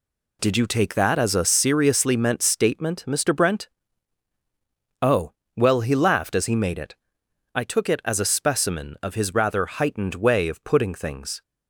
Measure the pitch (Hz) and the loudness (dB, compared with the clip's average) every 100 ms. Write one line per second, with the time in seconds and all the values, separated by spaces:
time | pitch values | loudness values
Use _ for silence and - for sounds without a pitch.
0 | _ _ _ _ 107 98 117 113 101 - | _ _ _ _ -2 0 0 0 0 2
1 | 101 156 110 95 85 - 135 147 143 131 | 0 2 2 2 2 2 2 4 2 2
2 | 135 120 117 120 - - 113 - 160 170 | 0 2 0 0 -2 2 0 0 -6 -6
3 | - 143 - 151 175 208 - _ _ _ | -6 -2 -2 2 0 0 -10 _ _ _
4 | _ _ _ _ _ _ _ _ _ _ | _ _ _ _ _ _ _ _ _ _
5 | 127 120 80 _ _ - 123 131 117 135 | 2 2 0 _ _ 2 4 4 2 2
6 | 185 131 82 95 101 113 98 78 71 - | 2 0 0 -2 0 0 0 -4 -10 -16
7 | _ _ _ _ _ 127 120 226 202 160 | _ _ _ _ _ -8 -2 -4 -2 -2
8 | 113 104 101 - 147 131 - 85 71 73 | -2 -2 -2 0 0 -2 -4 -4 -8 -10
9 | 98 110 98 104 107 101 87 - 147 - | -8 -4 -2 0 0 -2 -4 -2 -4 -2
10 | 95 90 117 113 85 78 - 147 104 85 | -6 0 2 2 0 -4 0 0 0 -4
11 | 82 69 - - _ _ | -8 -10 -12 -12 _ _